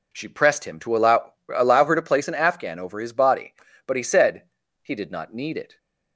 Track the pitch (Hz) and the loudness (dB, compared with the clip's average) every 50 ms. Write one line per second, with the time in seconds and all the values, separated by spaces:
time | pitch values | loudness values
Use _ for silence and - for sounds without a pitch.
0 | _ _ _ - - 104 _ - 151 147 147 - - - 80 82 - 117 117 110 | _ _ _ -16 -16 -16 _ 4 4 4 4 2 -10 -12 -14 -12 -6 -2 0 4
1 | 110 113 117 110 - - _ _ _ - - - 127 123 123 135 147 147 165 160 | 4 4 4 4 2 -6 _ _ _ -8 -2 0 4 4 6 4 4 4 2 -2
2 | 160 - 147 143 139 - 165 139 160 175 175 - - 90 82 87 92 90 101 104 | 0 0 -2 -2 -2 -4 -4 0 0 0 0 -2 -10 -10 -10 -10 -12 -10 -10 -10
3 | 113 117 113 120 131 131 123 - - - _ _ _ _ _ _ _ - 131 127 | -10 -8 0 2 2 2 2 0 -4 -16 _ _ _ _ _ _ _ -6 -6 -4
4 | 120 - - 185 143 110 87 92 _ _ _ _ _ _ _ _ _ - 139 104 | -4 0 2 4 4 2 0 -4 _ _ _ _ _ _ _ _ _ -10 -8 -8
5 | 95 78 92 82 80 _ - 117 139 160 147 95 - _ _ _ _ _ _ _ | -8 -8 -8 -12 -12 _ -12 -12 -10 -8 -10 -10 -12 _ _ _ _ _ _ _
6 | _ _ _ | _ _ _